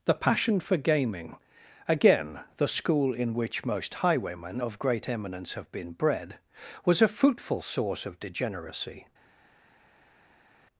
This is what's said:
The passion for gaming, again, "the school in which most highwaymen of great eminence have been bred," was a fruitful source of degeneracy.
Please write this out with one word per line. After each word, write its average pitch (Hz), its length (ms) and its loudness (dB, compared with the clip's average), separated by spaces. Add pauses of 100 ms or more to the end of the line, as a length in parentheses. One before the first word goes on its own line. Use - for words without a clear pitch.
The 160 100 4
passion 220 440 2
for 175 180 0
gaming, 127 600 0 (500)
again, 147 520 4 (180)
"the 143 100 2
school 139 460 2
in 117 220 0
which 117 320 -2
most 101 340 -4
highwaymen 95 580 0
of 120 220 -4
great 120 300 -2
eminence 95 460 -6
have 95 180 -10
been 87 180 -8
bred," 98 480 -2 (460)
was 175 180 4
a 214 60 6
fruitful 233 540 0
source 104 440 -4
of 90 140 -10
degeneracy. 90 880 -8 (1700)